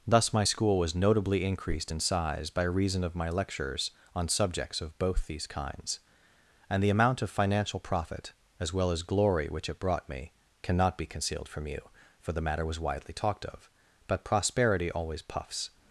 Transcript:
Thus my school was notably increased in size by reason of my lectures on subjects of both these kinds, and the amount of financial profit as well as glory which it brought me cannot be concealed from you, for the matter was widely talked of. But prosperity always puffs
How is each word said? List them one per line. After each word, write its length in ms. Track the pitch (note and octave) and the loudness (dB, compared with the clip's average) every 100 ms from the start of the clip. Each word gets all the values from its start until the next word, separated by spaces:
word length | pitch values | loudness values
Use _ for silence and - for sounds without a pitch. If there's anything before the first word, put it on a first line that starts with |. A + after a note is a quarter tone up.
| - | 6
Thus 260 | A2+ - | 4 6
my 120 | A2 | 2
school 360 | G2 - A2 F#2+ | 2 2 2 4
was 160 | E2+ | 2
notably 480 | F2+ G2 A2 F#2+ G2 | 4 4 4 4 0
increased 480 | F#2+ F#2 - D#2 - | 0 -2 -2 -4 -4
in 100 | D#2+ | -4
size 500 | - F2+ D#2+ D2+ D2+ | 0 0 0 -4 -4
by 140 | - | -2
reason 400 | F2 F#2 G2 F#2 | 0 2 2 0
of 120 | F2+ | -2
my 140 | F2 E2+ | -2 -2
lectures 640 | F2 F#2+ - C2+ C2+ - - - | -2 -4 -4 -6 -4 -6 -10 -10
on 140 | F2+ F2 | -4 -2
subjects 520 | - G2+ D#2 A#1+ - | 0 0 0 -6 -6
of 160 | D#2+ - | -10 -2
both 280 | F#2 F#2 - | 0 0 -2
these 200 | D#2 - | -8 -8
kinds, 540 | - C#2 - - - _ _ _ _ _ _ _ | -6 -6 -8 -10 -10 _ _ _ _ _ _ _
and 140 | G2 | 2
the 80 | G2+ | 4
amount 300 | G2+ A#2+ C3 | 4 4 2
of 100 | G#2+ | -2
financial 480 | - G2 G2+ G#2 F#2+ | 0 2 2 0 -6
profit 540 | - F2+ D#2+ - - _ _ _ | -2 -4 -2 -10 -12 _ _ _
as 140 | E2+ | -2
well 180 | F#2 F2+ | 0 2
as 120 | E2+ | 0
glory 440 | E2 G2 G#2 E2+ D2 | 0 4 4 4 0
which 220 | D#2 - | -6 -6
it 100 | D#2 | -4
brought 300 | F#2+ E2+ - | -2 -2 -4
me 240 | C2+ - _ _ _ | -10 -10 _ _ _
cannot 340 | - F2+ F#2 - | 0 4 4 2
be 100 | D#2+ | -8
concealed 420 | D#2+ - D2+ D2+ | -4 -4 -6 -8
from 180 | - D2+ | -8 -8
you, 140 | C#2 - - - _ | -8 -12 -20 -20 _
for 140 | - | -4
the 80 | E2 | -2
matter 240 | D#2+ D2+ | 0 0
was 140 | D#2+ D#2+ | -2 -2
widely 340 | D2+ C#2+ - | -2 -4 -8
talked 320 | - G#2+ G2 | -2 -2 -2
of. 240 | - - - _ _ _ - | -8 -12 -20 _ _ _ -4
But 160 | F#2 | -2
prosperity 680 | - G#2+ - - A#2+ F#2+ F2 | 2 2 2 2 2 2 0
always 300 | - D#2+ D2+ | -2 -4 -6
puffs 500 | - - - - - _ _ | -6 -8 -8 -10 -10 _ _